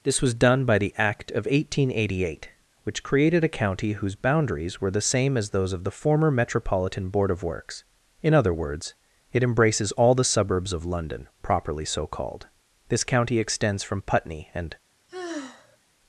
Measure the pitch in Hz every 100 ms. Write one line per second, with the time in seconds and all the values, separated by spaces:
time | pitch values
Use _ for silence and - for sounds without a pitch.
0 | 143 - 135 117 127 131 127 101 98 -
1 | 107 104 - - 104 143 156 - 135 110
2 | 107 95 87 73 - _ _ _ - -
3 | - 139 156 170 156 - 104 92 107 101
4 | 98 104 127 156 135 76 85 - 98 101
5 | - 127 135 127 101 98 95 92 95 -
6 | 151 151 160 127 117 117 - 95 92 -
7 | 92 101 98 90 85 58 - - _ _
8 | _ _ 160 151 101 80 73 76 - _
9 | _ _ _ 120 123 117 110 - 101 -
10 | 120 127 120 - 98 92 95 85 85 87
11 | 80 60 65 _ - 90 - 76 78 -
12 | 76 - 64 - - _ _ _ _ 120
13 | - 127 120 117 110 - 110 101 - 98
14 | - - - 80 - 87 82 - _ _
15 | _ 370 349 311 262 - _ _ _ _